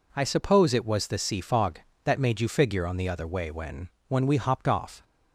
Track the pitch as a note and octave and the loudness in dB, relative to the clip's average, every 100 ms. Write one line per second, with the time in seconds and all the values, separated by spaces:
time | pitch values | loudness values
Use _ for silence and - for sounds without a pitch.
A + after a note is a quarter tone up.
0 | _ - C#3 E3 - G3+ E3 A#2+ A2 G#2+ | _ -4 -2 -2 4 6 6 2 0 -2
1 | - G#2 - G2 - A#2+ G2 - _ _ | -2 -4 -4 -6 0 2 2 -2 _ _
2 | - C3+ B2+ G#2 A2+ - C3 G2 E2+ F2+ | -2 0 0 0 0 2 2 2 -2 -2
3 | F#2 F2 E2 F2+ E2 D#2+ D#2 - F2+ _ | -4 -4 -4 -4 -4 -6 -8 -10 -12 _
4 | _ C3 C3 C#3+ C3 C3 - G2+ - - | _ 0 2 0 0 -2 0 -2 -4 -16
5 | _ _ _ | _ _ _